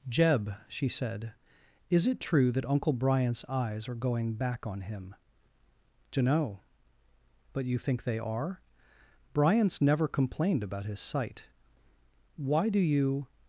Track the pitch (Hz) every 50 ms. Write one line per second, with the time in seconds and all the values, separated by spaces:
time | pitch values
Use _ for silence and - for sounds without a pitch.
0 | _ 131 113 151 165 165 151 113 104 104 98 - - _ - - 139 123 - -
1 | 131 110 107 104 110 113 - _ _ _ _ _ _ _ _ _ _ _ 170 175
2 | 165 247 262 - - - 175 143 127 123 120 131 131 123 139 143 - 160 135 117
3 | 127 135 135 131 127 120 120 - - - 131 131 123 110 107 110 107 - 123 117
4 | 120 127 120 117 113 113 110 107 127 123 123 - - 110 98 101 92 95 107 98
5 | 92 92 95 _ _ _ _ _ _ _ _ _ _ _ _ _ _ _ _ _
6 | _ - - 139 123 127 143 160 156 110 101 95 _ _ _ _ _ _ _ _
7 | _ _ _ _ _ _ _ _ _ - _ 139 131 127 123 123 - - 127 120
8 | - 127 110 113 110 110 110 113 135 180 190 - _ _ _ _ _ _ _ _
9 | - _ _ _ _ _ - 147 147 156 202 233 220 190 - - 147 143 147 151
10 | 165 143 - - 135 131 - - 156 196 190 120 104 95 98 98 95 107 104 -
11 | - - - 143 120 107 - - - - _ _ _ _ _ _ _ _ _ _
12 | _ _ _ _ _ _ _ - 143 131 147 156 196 220 196 202 185 156 147 143
13 | 139 135 135 139 139 _ _ _ _